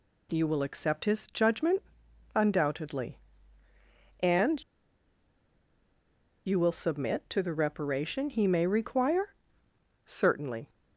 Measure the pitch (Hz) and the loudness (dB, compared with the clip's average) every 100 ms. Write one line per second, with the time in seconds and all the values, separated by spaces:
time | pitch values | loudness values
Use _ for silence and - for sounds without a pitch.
0 | _ _ _ 160 160 151 139 - 156 151 | _ _ _ -2 0 0 -2 -4 -4 -2
1 | 208 214 - - 220 220 330 381 - - | -2 -2 -4 0 2 2 0 0 -4 -20
2 | _ - - 220 208 190 147 151 151 139 | _ -20 -4 2 2 2 0 -2 -6 -6
3 | 123 - - _ - - _ _ _ _ | -6 -10 -20 _ -20 -20 _ _ _ _
4 | _ _ 180 175 240 311 - _ _ _ | _ _ 2 4 2 0 -6 _ _ _
5 | _ _ _ _ _ _ _ _ _ _ | _ _ _ _ _ _ _ _ _ _
6 | _ _ _ _ - 190 170 - 175 147 | _ _ _ _ -4 2 2 0 -4 -2
7 | 127 262 _ 208 175 156 151 - 143 139 | -2 -4 _ -4 -2 0 -2 -2 -4 -2
8 | 151 - 285 226 202 175 175 214 220 254 | -2 -4 -4 0 2 2 2 0 0 0
9 | 254 349 403 _ _ _ _ _ _ _ | 2 0 -2 _ _ _ _ _ _ _
10 | - - 185 - 143 113 120 _ _ | -16 2 2 2 -4 -8 -10 _ _